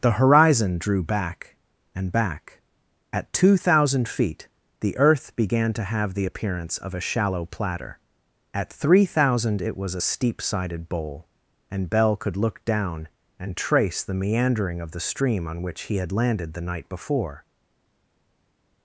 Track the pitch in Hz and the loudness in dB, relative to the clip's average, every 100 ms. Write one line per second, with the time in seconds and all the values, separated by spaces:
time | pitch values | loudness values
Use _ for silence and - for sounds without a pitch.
0 | 120 107 131 147 160 123 101 87 104 98 | 2 4 6 8 8 4 2 0 0 0
1 | 82 92 87 82 - _ _ _ _ 95 | 0 -2 -2 -8 -18 _ _ _ _ -6
2 | 92 113 104 76 - - _ _ _ _ | -2 0 0 -4 -14 -20 _ _ _ _
3 | _ 104 - - 185 196 - 156 147 131 | _ -6 -4 2 4 4 4 4 4 2
4 | 117 - 101 78 - _ _ _ 104 - | -2 0 -2 -2 -16 _ _ _ -4 4
5 | 147 151 - - 101 117 113 110 95 110 | 4 4 -2 -4 0 2 0 -2 -4 -2
6 | 104 95 95 - 104 90 82 - 92 92 | -2 -2 -4 -2 -4 -4 -6 -8 -6 -6
7 | - 120 104 92 82 - 101 87 57 - | -4 0 0 -2 -6 -4 -4 -4 -8 -16
8 | _ _ _ _ _ 101 92 - 147 190 | _ _ _ _ _ -6 -6 -4 4 6
9 | 196 - 139 123 113 104 92 - 95 90 | 6 2 2 2 0 -2 -2 -4 -6 -4
10 | - - 123 - - 98 90 85 80 87 | -6 -2 -2 -2 -6 -4 -4 -6 -4 -4
11 | 78 73 - _ _ _ _ 98 90 110 | -4 -10 -16 _ _ _ _ -6 0 2
12 | 110 104 104 92 110 - - 107 95 80 | 2 2 -4 -2 -2 -2 -2 -2 -2 -6
13 | 78 _ _ _ 92 - - 147 98 - | -10 _ _ _ -8 -6 0 2 2 -2
14 | - 95 98 113 127 110 92 85 85 82 | -4 -2 0 0 2 0 -2 -4 -8 -8
15 | - - 135 104 82 85 90 - - 98 | -8 -2 0 0 -2 -4 -6 -8 -4 -4
16 | 90 101 123 107 82 85 87 85 - 90 | -2 0 0 -2 -4 -6 -6 -6 -8 -12
17 | - 143 85 71 _ _ _ _ _ _ | -4 -4 -4 -8 _ _ _ _ _ _
18 | _ _ _ _ _ _ _ _ | _ _ _ _ _ _ _ _